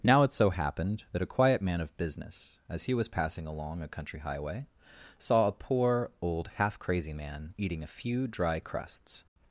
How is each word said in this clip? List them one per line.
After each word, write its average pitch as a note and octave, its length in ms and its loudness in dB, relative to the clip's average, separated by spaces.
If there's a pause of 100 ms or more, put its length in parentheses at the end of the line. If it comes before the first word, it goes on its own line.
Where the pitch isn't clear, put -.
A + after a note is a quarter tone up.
Now C3+ 200 8
it C3+ 80 4
so G#2 180 6
happened E2+ 640 0
that F2+ 100 0
a F2+ 60 0
quiet C3 340 4
man F2+ 180 0
of E2 160 -4
business, D#2+ 720 -6
as E2+ 160 -6
he B2+ 100 -2
was A#2 140 0
passing D#2+ 380 -2
along D#2 360 -6
a D#2 60 -6
country D2+ 340 -8
highway, D2 440 -4 (540)
saw A2+ 280 4
a G#2 40 2
poor B2 580 0 (120)
old E2+ 340 -2
half G#2 240 2
crazy D#2+ 340 -2
man D2 420 -10
eating E2+ 280 -2
a D2 40 -10
few B2 400 -4
dry E2 320 0
crusts. - 640 -8 (260)